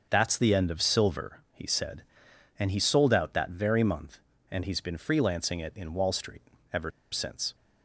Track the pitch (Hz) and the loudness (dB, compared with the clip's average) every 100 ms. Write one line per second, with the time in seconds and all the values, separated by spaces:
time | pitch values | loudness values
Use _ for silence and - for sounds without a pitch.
0 | _ 101 113 - 117 98 90 80 - 113 | _ 2 2 2 4 4 2 0 0 4
1 | 101 - 50 - _ _ - - 73 80 | 2 0 -10 -14 _ _ -6 -4 -6 -10
2 | - _ - - _ _ 98 98 - 147 | -18 _ -20 -20 _ _ -2 0 2 4
3 | 143 107 80 87 76 90 104 113 110 82 | 6 4 2 -2 -4 -2 2 4 2 0
4 | 76 - _ _ _ 95 92 90 87 82 | -6 -20 _ _ _ -6 -4 -6 -6 -8
5 | - 156 110 85 - 87 78 - 80 87 | -2 0 2 0 -4 -6 -6 -10 -8 -2
6 | 95 - - - _ _ _ 87 80 _ | 0 -2 -8 -18 _ _ _ -6 -6 _
7 | _ - - - - - _ _ | _ -8 -8 -8 -10 -10 _ _